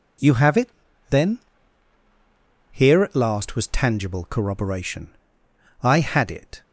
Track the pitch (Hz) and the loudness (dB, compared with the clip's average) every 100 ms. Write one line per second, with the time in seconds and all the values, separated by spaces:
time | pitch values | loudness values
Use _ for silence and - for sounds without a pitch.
0 | _ _ 143 123 147 151 254 _ _ _ | _ _ 2 4 4 2 -2 _ _ _
1 | _ 135 170 233 _ _ _ _ _ _ | _ 0 0 -4 _ _ _ _ _ _
2 | _ _ _ _ _ _ _ - 131 170 | _ _ _ _ _ _ _ 2 4 4
3 | 196 139 113 104 - 120 - - 127 107 | 2 0 -2 -4 -6 -8 -2 0 0 -2
4 | 92 92 85 117 101 98 98 95 90 - | -6 -8 -6 -4 -4 -4 -6 -6 -8 -12
5 | - _ _ _ _ _ _ _ 123 151 | -16 _ _ _ _ _ _ _ 0 2
6 | - 143 104 - _ - _ | 0 -2 -2 -8 _ -20 _